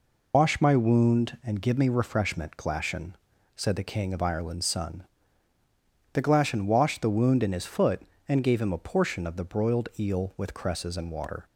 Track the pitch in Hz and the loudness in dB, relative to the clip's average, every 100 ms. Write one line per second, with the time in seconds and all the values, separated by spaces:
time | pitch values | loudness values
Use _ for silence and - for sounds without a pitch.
0 | _ _ _ 139 156 - 147 139 113 120 | _ _ _ 4 4 4 4 4 6 6
1 | 117 117 117 - 120 104 123 123 135 123 | 6 4 0 -6 -6 -2 0 2 2 2
2 | 113 113 101 85 78 - - 78 - 82 | 0 0 0 -4 -10 -6 -4 -4 -4 -8
3 | 80 - _ _ _ - - 95 95 107 | -10 -16 _ _ _ -6 -2 -2 -4 -4
4 | 98 92 87 80 85 87 - 92 80 85 | -4 -2 -2 -2 -6 -4 -4 -4 -6 -10
5 | - _ _ _ _ _ _ _ _ _ | -18 _ _ _ _ _ _ _ _ _
6 | _ - 135 151 143 113 98 110 151 - | _ -2 2 2 2 -2 2 4 2 0
7 | 117 104 123 131 107 104 - - 160 95 | 0 2 2 2 2 -2 -6 0 0 0
8 | - _ - 139 127 117 110 87 - 190 | -8 _ -2 0 2 2 0 -4 -2 -2
9 | 175 - 87 85 90 107 110 120 113 - | 0 -2 -6 -6 -4 -2 0 0 -4 -6
10 | 101 92 95 - 98 - 95 82 85 85 | -2 -2 -4 -6 -8 -4 -4 -4 -6 -6
11 | 85 80 73 80 - | -8 -8 -8 -10 -12